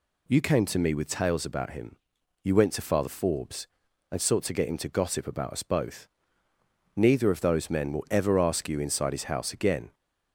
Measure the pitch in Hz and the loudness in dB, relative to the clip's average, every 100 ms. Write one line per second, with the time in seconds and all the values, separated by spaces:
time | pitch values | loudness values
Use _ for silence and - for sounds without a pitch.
0 | _ _ _ 127 - 139 98 92 85 73 | _ _ _ 0 4 2 2 2 0 0
1 | 76 - 90 85 73 71 64 - 57 - | -4 -2 0 0 -4 -6 -6 -8 -12 -16
2 | _ _ _ _ 95 95 104 - - 80 | _ _ _ _ 2 6 4 2 0 0
3 | 67 - 95 73 60 - - _ _ _ | 0 -2 -2 -2 -6 -12 -14 _ _ _
4 | _ 90 - 107 - 90 80 80 73 - | _ -4 0 0 0 -2 -2 -2 -2 -2
5 | 90 - - - 67 - - 87 60 - | -2 -4 -6 -6 -6 -8 -2 -2 -2 -10
6 | - _ _ _ _ _ _ _ _ - | -20 _ _ _ _ _ _ _ _ 4
7 | 117 135 113 87 87 82 - 80 71 76 | 4 6 2 2 2 0 0 -2 -2 -4
8 | - 104 98 95 85 78 - 73 73 - | 0 0 4 4 2 0 -4 -4 -2 -2
9 | 71 69 - 69 - - 101 76 55 _ | -2 -4 -6 -6 -6 -2 0 0 -6 _
10 | _ _ _ | _ _ _